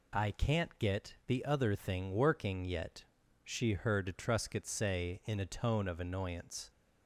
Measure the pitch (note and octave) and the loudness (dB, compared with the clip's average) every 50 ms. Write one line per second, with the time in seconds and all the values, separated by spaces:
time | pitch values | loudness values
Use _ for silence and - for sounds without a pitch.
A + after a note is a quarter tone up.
0 | _ _ - G2+ G#2+ G#2+ - - - - D3 E3+ E3+ - - _ - G2+ F#2+ G#2 | _ _ 0 2 2 2 2 2 2 4 4 2 2 -2 -2 _ 2 2 2 2
1 | - - - - _ - B2 C3 - C#3+ D3 C#3 C3+ G#2+ G2+ - - - F#2 F2+ | -2 -6 -20 -16 _ 0 0 0 2 0 2 2 4 2 2 0 0 -2 -2 -2
2 | F#2 F#2+ F#2 G#2 C3+ D#3 D3+ - - G2+ F#2+ F#2 F#2 F2+ F2 D#2+ - - _ - | -2 0 2 4 4 4 2 2 -2 -2 -2 -2 -2 -2 -2 -2 -4 -6 _ -16
3 | - _ _ _ _ _ _ _ _ - - - B2 A2+ G2+ F2 - A2+ G#2 G2+ | -20 _ _ _ _ _ _ _ _ -10 -4 0 2 2 2 2 2 2 2 2
4 | F2+ F#2 F2 - - - A#2 G2+ - - - G2+ - - - - A2+ G2+ F#2 F2+ | 0 -2 -8 -6 0 0 0 0 0 -2 -6 -6 -6 -4 -4 -2 0 0 0 0
5 | F2 F2 F2+ G2+ _ - G#2+ G2 F#2+ - - - - A#2 A2+ G#2+ G2 F#2+ E2+ E2 | 0 -2 -4 -6 _ -4 -2 -2 -2 -4 -4 -2 0 0 2 2 0 -2 -2 -4
6 | F2+ F2+ F2+ F#2+ F#2+ F2+ E2+ F2 - - - - - - _ _ _ _ _ _ | -4 -4 -2 -2 -2 -4 -4 -8 -10 -10 -12 -12 -12 -12 _ _ _ _ _ _
7 | _ | _